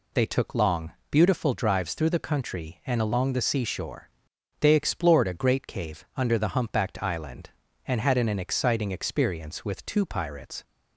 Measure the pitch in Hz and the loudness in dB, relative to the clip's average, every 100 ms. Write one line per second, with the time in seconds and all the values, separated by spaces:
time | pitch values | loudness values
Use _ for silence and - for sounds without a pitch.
0 | _ - 113 - - 113 104 85 82 - | _ -2 0 0 0 2 2 2 -4 -12
1 | _ 143 175 180 151 113 110 95 87 - | _ 4 4 4 0 0 0 0 -2 -2
2 | 160 165 - 135 - 87 80 - - 120 | 0 0 -2 -4 -2 -8 -8 -10 -4 0
3 | 110 120 135 127 - 139 117 - 80 55 | 2 2 0 0 0 -2 -2 -4 -6 -10
4 | - _ _ _ _ _ 147 151 - - | -18 _ _ _ _ _ 4 4 2 2
5 | 170 156 98 87 127 135 - 104 82 76 | 6 6 4 0 2 0 -2 -8 -8 -10
6 | - - 123 113 95 127 117 113 95 - | -12 -4 0 2 2 -2 0 -2 -2 -4
7 | 98 85 76 62 - _ _ _ - 120 | -4 -4 -6 -12 -16 _ _ _ -4 0
8 | 135 127 117 101 90 - 131 117 104 92 | 2 2 2 0 -4 -2 0 0 -2 -4
9 | - - 120 82 80 - 104 95 - 208 | -4 0 0 -2 -8 -8 -6 -6 -2 -2
10 | 196 98 78 69 67 - _ _ _ | -2 -4 -6 -8 -12 -16 _ _ _